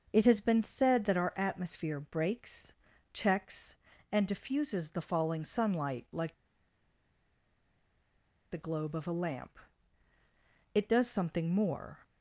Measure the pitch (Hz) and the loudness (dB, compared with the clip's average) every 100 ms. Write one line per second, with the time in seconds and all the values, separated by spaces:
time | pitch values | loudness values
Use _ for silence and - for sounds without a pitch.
0 | _ 214 220 214 - 226 220 - 262 247 | _ 6 6 4 4 2 2 0 4 4
1 | 202 180 175 - 196 - 180 - 156 147 | 2 0 0 -2 -4 -4 -8 -4 -4 -4
2 | 147 160 160 240 - - - _ _ _ | -4 -2 -2 -2 -10 -14 -14 _ _ _
3 | _ - 208 190 - - - - _ - | _ 0 2 2 -2 -14 -14 -18 _ -20
4 | _ 208 196 196 - 277 294 185 156 180 | _ 0 0 -4 -2 -2 0 -4 -4 -8
5 | - 170 160 165 151 - 220 175 143 123 | -2 0 0 -2 -4 -2 0 0 -2 -6
6 | - 160 165 _ _ _ _ _ _ _ | -8 -6 -6 _ _ _ _ _ _ _
7 | _ _ _ _ _ _ _ _ _ _ | _ _ _ _ _ _ _ _ _ _
8 | _ _ _ _ _ 165 160 156 156 156 | _ _ _ _ _ -10 -4 -4 -2 -4
9 | 156 170 175 127 - - - _ _ _ | -4 -4 -4 -6 -12 -18 -20 _ _ _
10 | _ _ _ _ _ _ _ 208 202 233 | _ _ _ _ _ _ _ -2 4 2
11 | 240 - 170 175 165 185 208 139 101 143 | 2 -2 -2 -2 0 0 0 -2 -8 -16
12 | _ _ | _ _